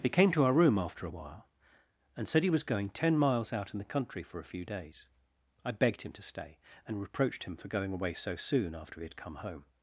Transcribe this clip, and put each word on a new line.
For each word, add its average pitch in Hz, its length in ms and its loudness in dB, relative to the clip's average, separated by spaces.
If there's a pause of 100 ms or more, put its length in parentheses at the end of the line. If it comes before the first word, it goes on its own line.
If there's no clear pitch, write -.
He 127 80 0
came 185 220 6
to 156 120 4
our 127 100 6
room 139 260 6
after 90 260 -4
a 80 60 -6
while 80 380 -12 (680)
and 113 120 -4
said 160 140 4
he 185 80 2
was 160 120 2
going 101 260 0
ten 160 300 2
miles 127 340 2
out 104 200 -4
in 104 60 -6
the 98 60 -6
country 120 380 -4
for - 160 -10
a 80 60 -8
few 90 200 -8
days. 87 420 -10 (580)
I 123 80 -2
begged 113 300 2
him - 100 -10
to 101 100 -14
stay, 78 360 -12 (280)
and 104 140 -4
reproached - 440 -2
him 87 120 -8
for - 120 -14
going 98 240 -2
away 90 200 -2
so 90 240 -4
soon 95 380 0
after 80 260 -12
he 82 40 -6
had - 120 -12
come 78 200 -10
home. 80 280 -10 (180)